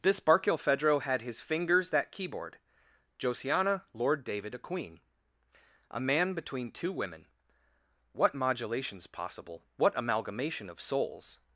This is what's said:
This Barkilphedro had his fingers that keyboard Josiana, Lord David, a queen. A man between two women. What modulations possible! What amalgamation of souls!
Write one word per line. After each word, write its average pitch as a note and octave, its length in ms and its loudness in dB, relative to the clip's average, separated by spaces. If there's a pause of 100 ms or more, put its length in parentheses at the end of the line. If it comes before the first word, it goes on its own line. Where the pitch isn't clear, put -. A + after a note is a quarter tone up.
This G3 160 2
Barkilphedro D3+ 840 4
had C3 180 0
his A#2 200 -8
fingers E3+ 500 2
that C#3+ 200 2
keyboard G#2+ 460 -8 (640)
Josiana, E3+ 640 0 (100)
Lord C3 300 2
David, G#2 320 -4
a B2 40 -12
queen. A2 400 -6 (920)
A - 80 -4
man D3+ 340 2
between C3+ 380 -6
two F3+ 200 -4
women. F2+ 360 -4 (880)
What F#3 200 2
modulations A#2 720 -2
possible! - 560 -8 (160)
What F#3 180 4
amalgamation A2 760 -2
of E2+ 100 -12
souls! - 560 -4 (180)